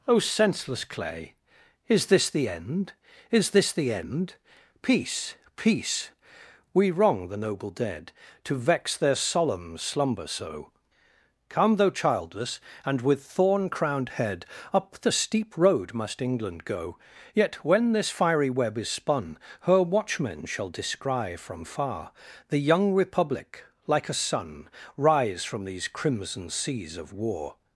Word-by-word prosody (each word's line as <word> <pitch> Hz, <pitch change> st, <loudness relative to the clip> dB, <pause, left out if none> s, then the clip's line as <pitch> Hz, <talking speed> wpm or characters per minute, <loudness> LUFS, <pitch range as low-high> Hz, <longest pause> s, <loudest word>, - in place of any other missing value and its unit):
O 240 Hz, -2 st, +7 dB
senseless 190 Hz, -, +2 dB
clay! -, -, -9 dB, 0.5 s
Is -, -, +4 dB
this -, -, +6 dB
the -, -, 0 dB
end! 145 Hz, -, -5 dB, 0.4 s
is 225 Hz, -5 st, +4 dB
this 200 Hz, -2 st, +6 dB
the 135 Hz, -9 st, -1 dB
end! 135 Hz, -, -5 dB, 0.5 s
Peace, 460 Hz, -2 st, +1 dB, 0.2 s
peace! 445 Hz, -, +1 dB, 0.6 s
we 190 Hz, +2 st, +5 dB
wrong 185 Hz, -, +3 dB
the 100 Hz, +2 st, -8 dB
noble 105 Hz, -1 st, -5 dB
dead -, -, -6 dB, 0.3 s
To 145 Hz, -, -2 dB
vex 140 Hz, +7 st, +1 dB
their 145 Hz, -4 st, +4 dB
solemn 90 Hz, -, 0 dB
slumber 130 Hz, -, -1 dB
so; -, -, -8 dB, 0.8 s
come 220 Hz, +1 st, +4 dB
Though 200 Hz, -3 st, +5 dB
childless, -, -, -2 dB, 0.2 s
and 135 Hz, -2 st, -1 dB
with 140 Hz, +1 st, +2 dB
thorn 190 Hz, +4 st, +2 dB
crowned 140 Hz, -7 st, -1 dB
head, 100 Hz, -8 st, -4 dB, 0.3 s
Up 195 Hz, 0 st, 0 dB
the 235 Hz, -, +3 dB
steep 220 Hz, 0 st, +1 dB
road 185 Hz, -5 st, +4 dB
must 110 Hz, -3 st, -5 dB
England 110 Hz, -, -4 dB
go, -, -, -6 dB, 0.4 s
Yet -, -, +2 dB
when 235 Hz, +3 st, +5 dB
this 215 Hz, -2 st, +2 dB
fiery 165 Hz, -6 st, +3 dB
web 120 Hz, -3 st, -1 dB
is 105 Hz, -, -4 dB
spun, 80 Hz, -1 st, -2 dB, 0.2 s
Her 185 Hz, +1 st, +6 dB
watchmen 170 Hz, -, -2 dB
shall -, -, -5 dB
descry 120 Hz, -10 st, -3 dB
from 85 Hz, 0 st, -12 dB
far 80 Hz, -, -5 dB, 0.4 s
The 145 Hz, -, +1 dB
young 165 Hz, +7 st, +4 dB
Republic 180 Hz, -3 st, -1 dB, 0.2 s
like -, -, +1 dB
a -, -, -2 dB
sun 75 Hz, -2 st, -2 dB, 0.3 s
Rise 140 Hz, -, +3 dB
from 110 Hz, -5 st, -6 dB
these 95 Hz, -1 st, -5 dB
crimson 95 Hz, -, -4 dB
seas 90 Hz, -, -4 dB
of -, -, -12 dB
war. 95 Hz, -, -5 dB
140 Hz, 140 wpm, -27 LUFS, -, 0.8 s, O